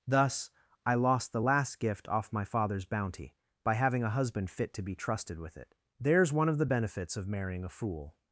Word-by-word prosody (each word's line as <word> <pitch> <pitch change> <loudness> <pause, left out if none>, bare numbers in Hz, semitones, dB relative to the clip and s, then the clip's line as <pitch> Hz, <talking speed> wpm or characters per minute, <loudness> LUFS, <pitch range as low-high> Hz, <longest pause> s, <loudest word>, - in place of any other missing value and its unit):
Thus 135 -1 +3 0.4
I 120 +1 +4
lost 125 0 +3
the 115 - -1
last 135 +2 +3
gift 105 -4 -2
off 110 0 -1
my 105 -2 -1
father's 105 -3 -1
bounty 95 -8 -5 0.3
by 110 - +3
having 125 0 +2
a 110 - 0
husband 115 -6 -1
fit - - -4
to 105 - -6
be 95 0 -6
trusted 100 -6 -4
with 80 0 -12
it: - - -18 0.3
there's 160 +5 +6
one 155 +1 +3
of 155 -2 +2
the 155 - +3
benefits 110 - -1
of 100 -2 -6
marrying 95 -3 -4
a 90 - -7
fool. 80 -10 -8
110 Hz, 210 wpm, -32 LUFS, 95-130 Hz, 0.4 s, there's